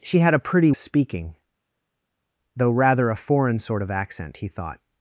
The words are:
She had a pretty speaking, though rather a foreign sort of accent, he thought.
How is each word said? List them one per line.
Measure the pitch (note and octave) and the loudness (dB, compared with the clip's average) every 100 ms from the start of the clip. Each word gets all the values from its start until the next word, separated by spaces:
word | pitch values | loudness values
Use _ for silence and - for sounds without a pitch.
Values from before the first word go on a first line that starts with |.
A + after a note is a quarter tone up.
She | - F3+ | 2 2
had | E3+ | 4
a | D#3 | 2
pretty | - F3+ D#3+ | 2 2 4
speaking, | C3+ - D3 C3+ F2 D#2+ D#2+ _ _ _ _ _ _ _ _ _ _ _ | 2 0 -2 -2 -6 -10 -16 _ _ _ _ _ _ _ _ _ _ _
though | - B2 | -2 0
rather | A#2+ C3 B2+ A#2+ | 2 2 2 0
a | G#2+ | -2
foreign | - C#3+ C3 A2+ | 0 0 2 -2
sort | - G#2+ | -2 -4
of | G2 | -4
accent, | F#2+ G2 - D#2 - | -6 -6 -10 -12 -10
he | G2+ | -12
thought. | - E2 - _ _ | -10 -12 -14 _ _